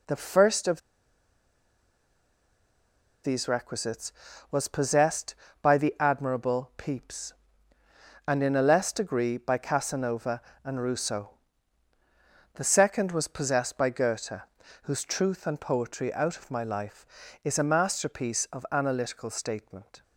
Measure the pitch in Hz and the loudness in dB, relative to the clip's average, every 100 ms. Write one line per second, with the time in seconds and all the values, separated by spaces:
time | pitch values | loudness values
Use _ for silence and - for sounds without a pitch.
0 | - 143 - 185 208 - - 165 _ _ | -6 -8 2 6 6 6 -2 -2 _ _
1 | _ _ _ _ _ _ _ _ _ _ | _ _ _ _ _ _ _ _ _ _
2 | _ _ _ _ _ _ _ _ _ _ | _ _ _ _ _ _ _ _ _ _
3 | _ _ 143 127 - 123 - 120 117 110 | _ _ -4 -2 0 -2 -2 -6 -6 -6
4 | - - - - - 143 - - 135 147 | -12 -16 -20 -20 -4 -4 -2 -2 2 4
5 | 156 - - - - _ 147 147 147 - | 4 2 -10 -18 -20 _ 4 6 4 2
6 | 147 139 139 127 127 123 135 - - 131 | 0 2 -2 -2 0 -2 -4 -12 -8 -8
7 | - - - _ _ _ _ _ _ _ | -8 -14 -14 _ _ _ _ _ _ _
8 | - - - 143 139 135 135 170 190 - | -20 -12 -2 0 2 4 6 6 4 -4
9 | - 127 120 120 - 127 - 143 - 139 | -2 0 0 -2 -2 -2 0 -2 -2 -4
10 | 123 117 123 120 - - 135 131 123 120 | -2 -2 -4 -6 -10 -14 -8 -4 -2 -2
11 | - 107 101 _ _ _ _ _ _ _ | -4 -6 -8 _ _ _ _ _ _ _
12 | _ _ _ _ _ - 139 - 202 - | _ _ _ _ _ -6 2 6 6 4
13 | 190 170 - - 135 127 123 - 131 120 | 0 -2 -4 -4 0 2 0 0 0 2
14 | 123 110 - 98 - _ - - - 139 | 0 0 -6 -12 -14 _ -20 -14 -6 -6
15 | - - 190 185 170 151 - 127 117 - | -4 0 0 0 -6 -6 -2 -2 -2 -6
16 | 127 - 156 - - 123 113 104 104 - | -6 -2 -2 -4 -8 -6 -4 -4 -6 -14
17 | _ - - - 147 139 147 160 190 - | _ -20 -20 -8 -4 0 2 2 2 -2
18 | - - 123 113 - 135 - 143 139 127 | -6 -4 -4 -4 -6 -8 -4 -2 0 -2
19 | 120 - 117 - - 110 _ 95 104 - | -4 -6 -10 -6 -6 -6 _ -18 -18 -20
20 | _ | _